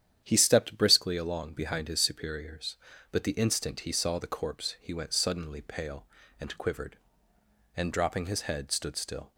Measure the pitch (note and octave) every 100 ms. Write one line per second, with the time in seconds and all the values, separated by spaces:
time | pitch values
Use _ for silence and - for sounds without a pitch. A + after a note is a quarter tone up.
0 | _ _ - A2 - A#2 - - G#2 -
1 | - F2 E2 E2+ D#2 E2 D#2 E2 D#2 D#2+
2 | - D2 D#2+ D2+ D2+ D#2 - - - -
3 | - F#2 - - A2+ - - - E2+ -
4 | E2+ F2 - - - - - - - E2
5 | D#2 - - F2 D#2+ D2 - - D#2 C#2
6 | - - - _ - - F#2 D#2+ C#2+ -
7 | _ _ _ _ _ _ _ - F2 E2+
8 | F2 F#2+ F2+ G2+ - D2+ C#2+ - D#2 -
9 | - - -